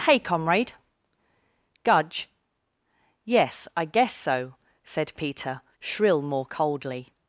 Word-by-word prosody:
Hey, 305 -4 +8
Comrade 175 +2 +1 1.1
Gudge?" - - +3 1.0
"Yes, 230 0 +2
I 170 - +1
guess 230 +8 +3
so," 130 0 -1 0.3
said 155 -1 -3
Peter, 140 -4 -5 0.2
shrill 210 -8 +2
more 135 -2 -3
coldly. 135 -4 -4
155 Hz, 100 wpm, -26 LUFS, 135-205 Hz, 1.1 s, Hey